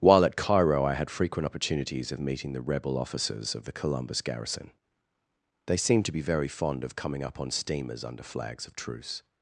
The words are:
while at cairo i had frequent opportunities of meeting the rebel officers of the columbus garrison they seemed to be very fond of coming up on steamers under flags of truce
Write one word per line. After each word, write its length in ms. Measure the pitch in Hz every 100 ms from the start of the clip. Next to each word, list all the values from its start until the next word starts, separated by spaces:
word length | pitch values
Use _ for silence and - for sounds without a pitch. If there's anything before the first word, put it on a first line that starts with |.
while 240 | 87 95
at 140 | 85 -
cairo 480 | - 101 82 71 69
i 80 |
had 160 | 69 78
frequent 360 | - 90 -
opportunities 680 | 78 - - 78 67 67 62
of 80 | 65
meeting 320 | 69 67 71
the 100 | 65
rebel 340 | 64 69 67 65
officers 600 | 64 65 - 53 55 57
of 80 |
the 80 | -
columbus 500 | - 76 67 64 71
garrison 480 | - 58 55 - - _ _ _ _ _ _ _ _ _ -
they 100 | 90
seemed 300 | - 113 98
to 60 |
be 100 | 78
very 260 | 71 80 69
fond 360 | - 78 67
of 100 | 64
coming 300 | - 78 69
up 160 | 67 -
on 100 | 67
steamers 540 | - - 73 62 58
under 180 | 58 58
flags 460 | - 62 57 58 -
of 80 | -
truce 480 | - 58 - - _ _